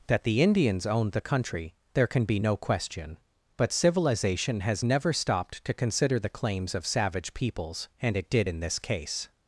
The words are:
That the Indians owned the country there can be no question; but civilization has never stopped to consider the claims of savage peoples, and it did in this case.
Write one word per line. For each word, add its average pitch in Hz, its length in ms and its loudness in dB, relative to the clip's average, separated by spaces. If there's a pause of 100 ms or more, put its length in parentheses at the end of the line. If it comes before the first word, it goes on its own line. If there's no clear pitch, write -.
That 117 160 2
the 113 180 4
Indians 151 440 4
owned 107 260 2
the 107 100 0
country 87 520 -4 (200)
there 127 140 4
can 123 180 2
be 101 140 2
no 104 200 2
question; 82 600 -4 (400)
but 120 160 0
civilization 127 880 0
has 107 240 -2
never 139 300 2
stopped - 520 -2
to - 80 -4
consider 127 460 0
the - 100 -4
claims 95 460 -4
of 90 120 -4
savage 95 460 -2
peoples, 85 560 -6 (120)
and 113 160 0
it 92 120 -2
did 104 200 2
in 82 140 -4
this 85 200 -4
case. - 480 -6 (200)